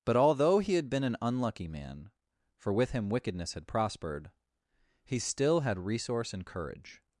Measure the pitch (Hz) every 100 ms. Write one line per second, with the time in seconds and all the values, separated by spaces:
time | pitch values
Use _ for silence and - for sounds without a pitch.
0 | - 117 143 139 151 196 196 175 139 135
1 | 131 113 117 127 120 - 85 78 69 71
2 | 90 _ _ _ _ _ - 101 127 127
3 | 101 120 - 90 85 - - 113 110 -
4 | 82 73 76 _ _ _ _ _ _ _
5 | _ 123 - - 139 165 131 92 92 113
6 | - 117 107 95 90 95 73 - - -
7 | _ _